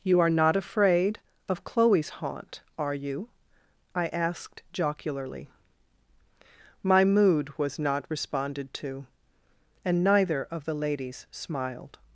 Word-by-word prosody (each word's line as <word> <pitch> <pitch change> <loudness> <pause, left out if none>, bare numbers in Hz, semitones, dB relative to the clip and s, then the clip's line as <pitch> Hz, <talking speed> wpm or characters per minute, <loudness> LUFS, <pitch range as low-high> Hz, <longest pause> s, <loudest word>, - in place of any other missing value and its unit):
"You 185 -2 +5
are 170 -1 +5
not 160 0 +4
afraid 195 +1 +3 0.3
of 185 -3 -3
Chloe's 225 -9 +4
haunt, - - -8 0.2
are 145 -1 -2
you?" 140 - -6 0.6
I 175 -2 0
asked 170 0 -4
jocularly. 150 -6 -4 1.3
My 190 0 +6
mood 190 -8 +4
was 145 -2 -2
not 145 -2 -1
responded 140 -3 -4
to, 135 -1 -7 0.8
and 175 -1 +2
neither 190 -7 +4
of 165 -3 -8
the 160 - -2
ladies 145 -4 -4
smiled. 130 -5 -7
160 Hz, 120 wpm, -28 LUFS, 140-185 Hz, 1.3 s, My